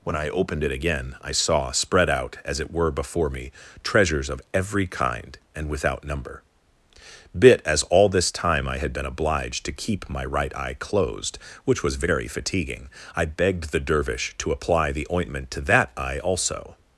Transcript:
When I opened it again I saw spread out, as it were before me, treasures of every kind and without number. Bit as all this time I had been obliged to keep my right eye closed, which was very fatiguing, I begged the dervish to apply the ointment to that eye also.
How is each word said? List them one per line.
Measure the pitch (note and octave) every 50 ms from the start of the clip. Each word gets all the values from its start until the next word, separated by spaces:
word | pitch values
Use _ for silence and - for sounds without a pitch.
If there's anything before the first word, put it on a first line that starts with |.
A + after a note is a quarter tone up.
| _
When | F2 E2
I | D2+ D2+ D2+
opened | - F2+ F#2+ - F2+ D2+ D2+
it | C#2+
again | C2 C2 D#2 E2+ D#2 C2+ B1+ C2 - -
I | - C#2
saw | - - - - E2 D2 C2+ B1+
spread | C2 - - - - F#2 F2 D#2
out, | C#2+ C2 B1+ A#1+ - - -
as | C#2+ D2 C#2
it | C2 -
were | B1 E2 E2+ D#2+
before | C#2 D2 D2+ - - E2+ D#2+ C#2+
me, | C2 B1 B1 C2 _ - - - - - -
treasures | - - A2 G2 F2 D#2+ C#2+ C#2 C#2+
of | C#2 C2 - _
every | - F#2+ F#2 G2+ G#2 G2+ F#2+
kind | F2+ - - C2 B1 A#1+ A1 - C2 C2 - _ _ _
and | D#2 D#2 D2
without | D2 C#2+ - D2 C2 - -
number. | D2 D2 C#2 B1+ - - - _ _ _ _ _ _ _ _ _ _ _ - - - - - - - -
Bit | F2+ G#2 B2+ G#2+ - -
as | - D#2 D2+ -
all | - F2 F#2 G2+
this | G2+ F#2 F#2 F2 -
time | - - - F2 D#2+ C#2+ C2+
I | C2 C2
had | C2+ D#2 C#2+ B1+
been | C#2 C2+
obliged | C#2 C2 C#2 D#2 D#2 D#2 C#2 B1+ B1 - - -
to | - C#2+
keep | - - - G#2 - - -
my | - C2+ C2
right | B1+ C#2 C#2+ C#2+ C#2 -
eye | - C2+ B1+ C2+ -
closed, | - - - G#2 E2+ A#1+ G#1 G1+ G1+ - - - - - - - _
which | - B2+ - -
was | D2 C2+
very | C#2 C#2 F2 D#2+ C2 A1+ A1+
fatiguing, | - - - - - F#2+ E2+ C#2 B1 A#1 A#1 - - - - - -
I | D#2+ E2+
begged | D#2+ D#2 - F2 G2 F#2 F2 D#2 D#2
the | - D#2
dervish | C#2+ D2 D#2 D2 C2 A#1 A#1 A#1 - - -
to | - - E2+ C#2+
apply | - - - F2 E2 D#2 D2 C#2+
the | D#2 C#2+ -
ointment | F2 F2+ F2 - C#2+ C#2 C2 -
to | - -
that | C#2 - G#2 B2+ A2 - _
eye | - C2+ C2 C2+ C#2+
also. | - F2+ F#2+ F2+ - - - - - - - _ _ _ _